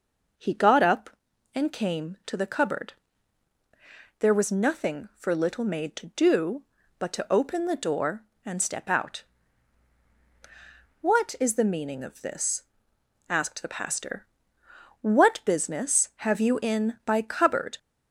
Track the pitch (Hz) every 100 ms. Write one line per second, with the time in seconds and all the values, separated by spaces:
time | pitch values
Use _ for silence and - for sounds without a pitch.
0 | _ _ _ _ - 214 202 269 175 214
1 | - _ _ _ _ 262 294 285 208 165
2 | 160 185 - 185 190 - 247 - - _
3 | _ _ _ _ _ _ _ _ - -
4 | - _ 214 208 202 196 233 320 180 147
5 | - _ - 170 165 - 233 165 160 -
6 | 170 - 339 220 160 269 _ _ _ _
7 | 180 - - 196 277 349 339 302 170 151
8 | 151 214 _ _ 214 185 - - - 175
9 | - - _ _ _ _ _ _ _ _
10 | _ _ _ _ - - - - _ _
11 | 330 453 - - 254 220 214 170 143 135
12 | 127 - - - - - _ _ _ _
13 | _ _ _ 170 151 - 170 - - -
14 | - - _ _ _ _ _ - - _
15 | 220 220 403 440 - 165 - 156 175 -
16 | - _ 220 208 220 247 226 220 220 -
17 | - 220 220 - 339 - - - _ _
18 | _